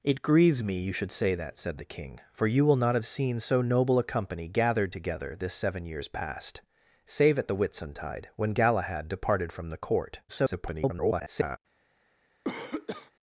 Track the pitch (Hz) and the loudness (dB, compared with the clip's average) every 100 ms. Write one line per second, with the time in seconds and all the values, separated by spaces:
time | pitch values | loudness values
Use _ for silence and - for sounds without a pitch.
0 | 143 135 - 156 175 131 104 92 92 - | 0 0 4 6 6 4 -2 -2 -2 -2
1 | 92 - 104 90 76 - 87 71 - - | -4 0 0 0 -4 -6 -6 -6 -10 -12
2 | 71 60 _ - 110 123 147 135 120 120 | -12 -14 _ -2 2 6 6 6 4 2
3 | 110 - 131 120 - 127 123 123 127 127 | 0 -2 0 -2 2 2 4 4 6 4
4 | 117 117 98 85 85 104 117 113 98 92 | 2 -4 -2 -6 -2 2 4 4 0 -2
5 | 85 76 67 80 90 - 101 92 85 78 | -6 -4 -8 -6 -6 -2 -2 -4 -8 -8
6 | 67 - 78 65 - - _ _ _ _ | -8 -8 -8 -8 -12 -16 _ _ _ _
7 | - - 151 139 - 98 95 - 80 71 | -12 4 4 4 -2 0 -2 -2 -10 -10
8 | 78 - - - 107 107 117 110 - 82 | -8 -10 -12 -4 -2 2 4 2 -2 -6
9 | 78 92 - 98 85 - 82 80 - 104 | -6 -6 0 0 0 -6 -10 -10 -2 -2
10 | - - _ - 135 90 - 80 131 - | -2 -14 _ -2 -2 -2 -6 -2 -4 0
11 | 95 85 - - 76 65 _ _ _ _ | 0 0 -4 -4 -4 -4 _ _ _ _
12 | _ _ _ _ - - - - - - | _ _ _ _ -10 -10 -10 -10 -8 -14
13 | - _ | -16 _